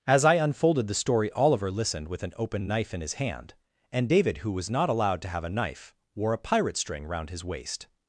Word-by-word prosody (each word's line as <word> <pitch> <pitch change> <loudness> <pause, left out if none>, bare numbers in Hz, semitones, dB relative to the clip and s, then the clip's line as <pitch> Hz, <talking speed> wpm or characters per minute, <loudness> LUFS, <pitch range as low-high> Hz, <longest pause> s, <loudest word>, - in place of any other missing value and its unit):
As 135 +3 +7
I 160 +2 +9
unfolded 150 -5 +3
the 105 - -3
story 110 0 +2
Oliver 125 -8 +3
listened 95 -7 -2
with 90 +1 -8
an 90 - -6
open 110 -3 -4
knife 110 +2 -2
in 90 - -5
his 75 - -4
hand, - - -6 0.4
and 125 -1 0
David 190 +4 +4
who 110 - -4
was 95 +2 -4
not 165 +9 +2
allowed 100 -7 +1
to 100 - -8
have 85 -1 -5
a 85 - -5
knife 105 -3 -5 0.2
wore 110 +2 0
a 115 - 0
pirate - - +1
string 75 0 -4
round 80 -1 -6
his 90 -1 -9
waist. 90 -1 -7
105 Hz, 230 wpm, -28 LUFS, 90-125 Hz, 0.4 s, I